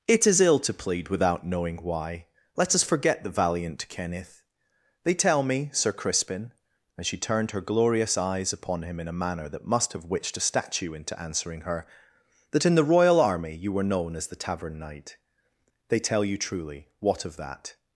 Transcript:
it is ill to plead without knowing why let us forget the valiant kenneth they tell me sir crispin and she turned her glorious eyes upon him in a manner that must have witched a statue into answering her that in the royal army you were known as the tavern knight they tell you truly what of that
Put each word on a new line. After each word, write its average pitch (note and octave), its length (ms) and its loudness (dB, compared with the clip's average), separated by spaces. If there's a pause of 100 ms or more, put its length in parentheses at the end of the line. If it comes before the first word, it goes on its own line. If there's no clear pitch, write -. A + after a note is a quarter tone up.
it A3+ 180 4
is G3 160 6
ill E3 200 8
to - 120 -4
plead F2+ 360 -4
without F2+ 360 2
knowing F2 320 -2
why E2 480 -6 (300)
let F3+ 180 0
us F#3 80 4
forget D#3+ 420 0
the G2+ 60 -6
valiant E2+ 580 0
kenneth F2 560 -10 (600)
they F3 100 2
tell E3+ 300 2
me C3+ 300 0
sir G#2 200 0
crispin G2 600 -4 (440)
and F2 80 -10
she - 120 -4
turned A2 340 0
her G2+ 100 -4
glorious A2+ 560 2
eyes F#2+ 340 0
upon F2 320 -4
him E2+ 160 -6
in E2 80 -6
a F2 140 -4
manner F2 260 -4
that D2+ 180 -10
must A#2 280 0
have E2 120 -10
witched F2 320 -4
a F#2 40 -4
statue - 540 -2
into D2+ 260 -10
answering E2 400 -6
her E2+ 240 -6 (640)
that D3 160 2
in F3 80 6
the D#3+ 100 6
royal F3 360 6
army E2+ 360 2
you F#2 160 -4
were F#2+ 120 0
known F2+ 320 0
as D#2 100 -6
the - 100 -12
tavern D#2+ 440 -6
knight D2+ 380 -12 (720)
they A2+ 100 2
tell G#2+ 260 0
you G2 100 -2
truly D#2 540 -8 (100)
what G2+ 240 2
of E2 140 -10
that C#2 380 -12 (200)